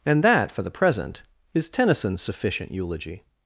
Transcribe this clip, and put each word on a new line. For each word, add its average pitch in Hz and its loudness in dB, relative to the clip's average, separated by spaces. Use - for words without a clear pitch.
And 151 4
that, 196 4
for - -6
the 92 -6
present, 107 -2
is 160 -2
Tennyson's 139 0
sufficient - -4
eulogy. 87 -6